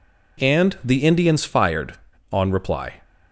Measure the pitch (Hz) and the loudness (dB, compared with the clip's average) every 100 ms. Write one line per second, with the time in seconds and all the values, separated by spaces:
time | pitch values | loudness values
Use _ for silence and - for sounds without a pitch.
0 | _ _ _ - 131 151 190 - 120 131 | _ _ _ -4 0 2 0 -2 -2 0
1 | 151 170 170 156 - 127 95 80 64 - | 2 2 2 0 -2 0 0 -2 -6 -14
2 | - _ _ 98 95 92 87 73 64 - | -20 _ _ -2 0 -2 -2 -6 -8 -16
3 | _ _ _ | _ _ _